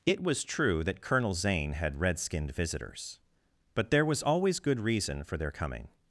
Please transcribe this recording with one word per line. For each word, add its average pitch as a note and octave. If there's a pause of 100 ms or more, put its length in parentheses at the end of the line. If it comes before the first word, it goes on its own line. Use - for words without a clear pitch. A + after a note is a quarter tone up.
It F3+
was E3
true F#2
that F#2
Colonel A#2+
Zane F2
had D2+
red F2
skinned D2+
visitors, - (560)
but A2+
there D3
was D3+
always F3
good C3+
reason G#2
for -
their D2+
coming. B1+ (180)